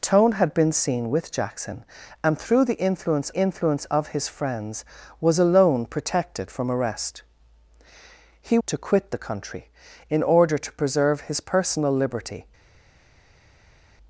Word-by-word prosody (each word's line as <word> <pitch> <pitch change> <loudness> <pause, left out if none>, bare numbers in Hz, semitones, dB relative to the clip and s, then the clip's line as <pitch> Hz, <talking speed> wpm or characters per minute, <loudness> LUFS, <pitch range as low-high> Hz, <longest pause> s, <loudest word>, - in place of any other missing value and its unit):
Tone 210 +4 +6
had 185 -7 +1
been 160 -1 +4
seen 125 -6 0
with 160 +3 -1
Jackson, - - -6 0.4
and 155 -1 +2
through 250 +4 +3
the 235 -2 -2
influence 170 -6 -1
influence 170 -6 0
of 150 +1 -1
his 145 -1 -3
friends, 110 -6 -6 0.3
was 165 +1 +3
alone 175 -8 +5
protected 175 +7 -4
from 125 -2 -4
arrest. 125 -4 -3 1.2
He 230 - +2
to - - -2
quit 195 -1 0
the - - -5
country, 105 -3 -10 0.4
in 155 0 +2
order 165 -2 +5
to 150 - -9
preserve 145 0 +1
his 150 -1 -3
personal 155 -6 0
liberty. 130 -6 -3
155 Hz, 130 wpm, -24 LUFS, 135-180 Hz, 1.2 s, Tone